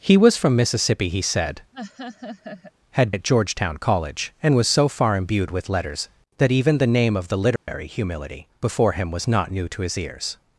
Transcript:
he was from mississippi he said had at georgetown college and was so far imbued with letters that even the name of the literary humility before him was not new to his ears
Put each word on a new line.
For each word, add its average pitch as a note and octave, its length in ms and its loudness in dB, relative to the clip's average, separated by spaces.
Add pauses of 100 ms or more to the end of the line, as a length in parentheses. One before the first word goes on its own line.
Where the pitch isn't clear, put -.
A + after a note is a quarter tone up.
he G3 140 6
was A3 180 8
from C3+ 200 2
mississippi A#2 540 0
he F#2 120 -2
said E2+ 400 -4 (1300)
had A#2+ 220 0
at G2 140 -6
georgetown G2 540 0
college - 640 -2
and D3+ 120 4
was A#2+ 140 4
so D3 180 4
far A#2 300 0
imbued F#2+ 340 -2
with F2+ 200 -4
letters D#2+ 400 -4 (260)
that B2+ 160 2
even C3 240 4
the C3+ 100 2
name A#2 300 4
of F2+ 120 -4
the G2 100 0
literary G2 480 -2
humility D2+ 600 -8 (120)
before A2 320 2
him F2+ 180 -4
was E2+ 160 -6
not G#2+ 240 0
new F#2 200 -2
to - 100 -10
his F2+ 160 -4
ears - 400 -8 (220)